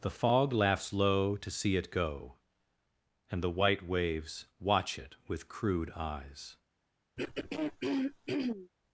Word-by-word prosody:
The - - -2
fog 125 +3 +4
laughs 100 -3 +3
low 100 0 +3
to 100 - -9
see 100 -2 +1
it 90 - -1
go, 75 -8 -3 0.9
And 90 -1 -3
the 90 - +2
white 100 +2 +3
waves 80 -3 -2
watch - - +2
it - - -15
with - - -6
crude 90 -6 -1
eyes. 75 -4 -8
90 Hz, 115 wpm, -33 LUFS, 80-100 Hz, 0.9 s, fog